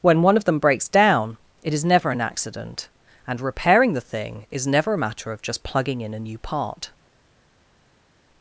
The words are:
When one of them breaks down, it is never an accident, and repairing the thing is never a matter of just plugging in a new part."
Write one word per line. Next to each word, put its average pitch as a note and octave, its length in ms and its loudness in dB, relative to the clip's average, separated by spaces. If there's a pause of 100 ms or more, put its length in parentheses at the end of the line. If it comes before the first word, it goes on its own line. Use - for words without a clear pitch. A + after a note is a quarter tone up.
When E3 220 6
one F#3+ 120 6
of A3 100 0
them D#3+ 120 2
breaks C#3+ 300 2
down, C#3+ 500 2 (240)
it D3+ 140 -4
is D3+ 100 -4
never F3+ 240 4
an A#2+ 120 -2
accident, A2+ 680 -8 (380)
and B2 120 -6
repairing F3+ 540 2
the B2 80 -2
thing A2+ 480 -10
is C3 160 -8
never D3 280 2
a E3+ 100 -2
matter A2 280 -6
of G#2+ 120 -12
just - 200 -8
plugging C3 380 -4
in G#2+ 140 -8
a A2 60 -8
new A2 180 -10
part." - 520 -8 (1500)